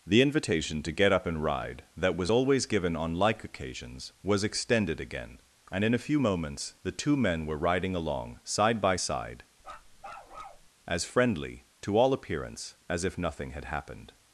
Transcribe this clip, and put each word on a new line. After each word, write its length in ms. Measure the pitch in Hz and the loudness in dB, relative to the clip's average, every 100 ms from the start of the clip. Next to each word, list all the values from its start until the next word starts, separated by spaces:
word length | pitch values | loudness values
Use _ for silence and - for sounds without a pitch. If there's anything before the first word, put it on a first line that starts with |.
The 180 | - 107 | 4 4
invitation 580 | 139 147 - 82 76 78 | 6 2 0 0 0 -4
to 100 | 82 | -4
get 220 | 78 98 | 2 4
up 140 | 92 90 | 4 0
and 160 | 80 | -2
ride, 400 | 76 67 58 62 - | 0 -2 -4 -10 -16
that 220 | - 90 82 | -2 0 0
was 140 | 90 | 2
always 380 | 117 131 135 - | 4 4 2 2
given 280 | 104 87 | 0 2
on 200 | 82 82 | 0 -2
like 280 | 85 104 110 | 2 2 2
occasions, 680 | 87 - 65 62 62 64 - _ | -8 -10 -10 -10 -12 -14 -16 _
was 220 | 90 101 | 0 2
extended 560 | 104 - - 117 92 73 | 2 -2 2 2 4 -2
again, 400 | 67 67 58 58 _ _ - | -6 -8 -10 -16 _ _ -6
and 100 | 92 | 0
in 100 | 110 | 2
a 140 | 120 - | 2 2
few 140 | 151 | 2
moments 560 | 120 90 76 71 - - | 2 2 -2 -6 -10 -6
the 80 | 185 | -6
two 260 | - 147 143 | -2 0 2
men 300 | 104 82 76 | 2 2 -2
were 100 | 76 | 0
riding 380 | 85 90 92 | 2 2 0
along, 460 | 90 80 67 60 62 | -2 -2 -4 -6 -12
side 340 | - - 107 117 | -6 2 2 4
by 180 | 98 | 2
side, 500 | 92 - 69 57 60 - _ - - - - - - - - - - - _ - | 2 -2 -4 -6 -12 -18 _ -18 -18 -20 -20 -16 -16 -16 -16 -16 -18 -20 _ -6
as 180 | 90 | -4
friendly, 640 | - 123 123 85 67 62 _ _ | 0 2 4 2 -6 -12 _ _
to 160 | - 104 | 0 4
all 160 | 131 | 4
appearance, 640 | 135 - 80 62 57 - - - | 2 -2 -6 -6 -10 -14 -16 -4
as 160 | 87 | -2
if 140 | 90 - | -2 -2
nothing 340 | 85 - 67 | -4 -4 -10
had 120 | 71 | -10
happened. 480 | 67 73 - 55 - _ _ | -6 -8 -8 -16 -16 _ _